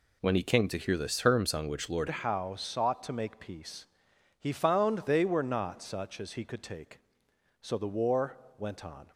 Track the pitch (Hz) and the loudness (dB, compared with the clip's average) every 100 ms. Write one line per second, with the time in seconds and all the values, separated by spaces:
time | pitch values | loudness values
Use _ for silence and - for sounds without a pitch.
0 | _ _ 95 95 - 123 98 85 - 87 | _ _ 2 2 4 4 4 0 0 0
1 | 71 - 123 123 92 78 78 73 - 85 | 0 4 4 4 2 -2 -2 -4 -2 -2
2 | 78 80 120 98 92 98 - - 117 127 | -2 -2 -2 -2 -4 -6 -6 0 0 0
3 | - 120 110 - - - - - - _ | -6 -4 -6 -8 -14 -12 -12 -16 -18 _
4 | _ _ _ _ 143 139 160 185 214 214 | _ _ _ _ -6 2 4 4 4 0
5 | 143 156 190 170 127 123 95 - - 98 | 2 4 4 2 2 0 -2 -6 -8 -6
6 | 98 - 98 - 107 120 - 85 73 - | -6 -8 -8 -8 -8 -8 -8 -12 -12 -20
7 | _ _ _ _ _ _ - 113 104 104 | _ _ _ _ _ _ -4 -2 0 2
8 | 117 131 135 - - - 104 98 87 101 | 4 4 2 -6 -20 -8 -6 -6 -12 -12
9 | - | -18